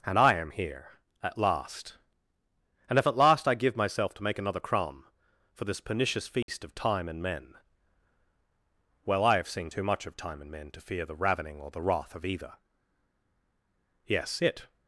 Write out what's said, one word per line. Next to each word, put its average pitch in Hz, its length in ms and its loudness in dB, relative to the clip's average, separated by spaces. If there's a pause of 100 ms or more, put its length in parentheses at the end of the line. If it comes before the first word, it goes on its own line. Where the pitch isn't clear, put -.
And 98 140 2
I 127 160 8
am 82 160 -2
here, 73 380 -6 (340)
at - 160 -4
last; 90 600 0 (920)
and 123 80 4
if 135 80 4
at 139 100 2
last 147 320 6
I 131 60 4
give 120 220 2
myself 104 400 0
to - 80 -10
make 104 160 -2
another 98 200 -2
crumb 78 460 -2 (480)
For - 120 -8
this 98 160 -4
pernicious 113 460 -2
feast - 360 -6
of 78 100 -16
time 95 340 -2
and 82 140 -6
men 87 320 -6 (1500)
Well, 98 180 2
I 113 140 6
have 87 120 -2
seen 87 200 -6
too 98 160 -6
much 98 240 -2
of 78 80 -14
time 78 260 -10
and 73 100 -14
men 76 200 -12
To 82 100 -18
fear 90 240 -6
the 78 120 -12
ravening 82 420 0
or 73 100 -12
the 82 120 -10
wrath 87 340 0
of 82 80 -10
either. 92 300 -6 (1500)
Yes, - 360 -2
it - 280 -2 (180)